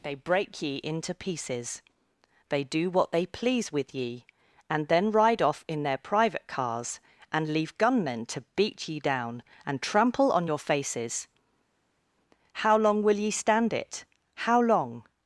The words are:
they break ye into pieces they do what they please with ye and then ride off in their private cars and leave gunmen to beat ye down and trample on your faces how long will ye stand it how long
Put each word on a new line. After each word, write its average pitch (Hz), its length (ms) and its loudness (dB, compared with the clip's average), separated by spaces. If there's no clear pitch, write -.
they 143 120 -6
break 180 480 -2
ye 143 140 -2
into 160 360 -6
pieces 135 720 -6
they 143 140 0
do 160 260 0
what 180 240 2
they 170 140 0
please 240 440 -2
with 147 240 -4
ye 120 320 -8
and 156 180 -2
then 185 240 2
ride 220 300 4
off 147 260 0
in 151 160 -4
their 135 140 -2
private 208 480 0
cars 120 540 -6
and 156 200 -2
leave 156 280 -2
gunmen 180 480 2
to 135 140 -8
beat - 320 0
ye 156 120 -8
down 120 420 -4
and 139 160 -4
trample 240 500 2
on 175 160 2
your 151 140 -2
faces 135 680 -4
how 214 220 4
long 214 280 4
will 208 140 4
ye 208 120 -2
stand 220 420 2
it - 320 -6
how 240 240 2
long 151 460 2